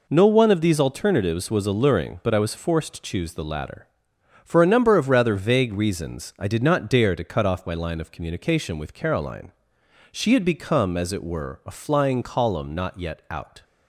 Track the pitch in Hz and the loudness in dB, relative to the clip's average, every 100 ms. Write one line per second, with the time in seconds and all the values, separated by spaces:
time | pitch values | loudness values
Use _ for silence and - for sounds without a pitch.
0 | _ 143 208 214 220 180 170 156 139 - | _ 4 6 6 6 4 4 2 0 0
1 | 208 165 90 85 - 107 101 101 143 104 | 0 2 2 -2 -2 -2 0 2 2 2
2 | 62 73 117 107 107 - - 160 - - | 0 -4 0 0 0 -4 -2 -2 -2 -14
3 | - 98 82 - 76 76 65 - _ _ | -8 -6 -6 -8 -8 -6 -8 -14 _ _
4 | _ _ _ _ _ 165 170 233 233 196 | _ _ _ _ _ 4 4 4 4 4
5 | 135 127 117 98 101 127 123 98 107 90 | 4 2 4 0 0 0 0 -2 -2 -2
6 | 71 60 - _ 98 113 139 175 104 127 | -8 -10 -16 _ -4 0 0 0 2 2
7 | 107 85 82 - 101 90 - 82 85 82 | 2 0 -4 -2 0 -2 -4 -6 -4 -6
8 | 80 - 82 85 - 160 - 80 78 - | -10 -10 -8 -6 -2 -2 -4 -8 -10 -8
9 | 160 120 69 52 - _ _ _ _ _ | -4 -4 -6 -10 -16 _ _ _ _ _
10 | _ - 208 262 180 156 - 156 95 87 | _ -6 2 2 2 -2 0 0 0 -2
11 | 90 101 85 85 69 67 - - - 147 | -4 -6 -6 -6 -8 -12 -16 -14 -2 0
12 | 139 127 - - 120 85 69 80 92 - | 0 -2 -4 0 0 0 -4 -6 -6 -6
13 | 85 76 _ 78 - - _ _ | -10 -10 _ -12 -12 -20 _ _